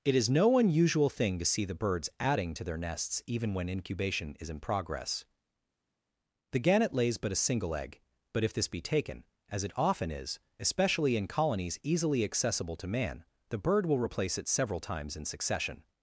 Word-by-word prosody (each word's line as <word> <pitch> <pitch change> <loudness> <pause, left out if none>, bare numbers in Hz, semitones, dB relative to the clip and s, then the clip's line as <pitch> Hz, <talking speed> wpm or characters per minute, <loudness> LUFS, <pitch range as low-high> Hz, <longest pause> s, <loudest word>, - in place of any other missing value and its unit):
It 140 -2 +3
is 125 -1 +4
no 215 - +7
unusual 165 - +5
thing 100 -7 0
to 85 - -6
see 105 - +4
the 95 -1 -5
birds 90 -4 -1
adding 80 -2 0
to - - -8
their 85 -3 -5
nests, 85 -1 -2
even 115 -3 -2
when 90 -2 -3
incubation 95 -4 -3
is 80 - -9
in 75 -3 -8
progress. - - -3 1.3
The 130 - +1
Gannet 195 - +4
lays 120 -2 +2
but 110 -3 -4
a - - +3
single 95 -11 +1
egg, 75 - -8 0.3
but 115 -1 0
if 110 - -1
this 110 - +1
be 90 - -7
taken, 85 - -2 0.2
as 100 -1 -3
it - - -8
often 165 - +1
is, 65 -3 -6 0.2
especially 165 -10 +3
in 100 -3 -2
colonies 95 - -1
easily 155 -5 +1
accessible 85 -4 0
to 90 +1 -10
man, 95 - -3 0.2
the 115 - -4
bird 195 - +2
will 145 -5 +2
replace 100 -6 -1
it - - -9
several - - +2
times 75 0 -7
in 75 - -10
succession. - - -2
110 Hz, 190 wpm, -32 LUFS, -, 1.3 s, no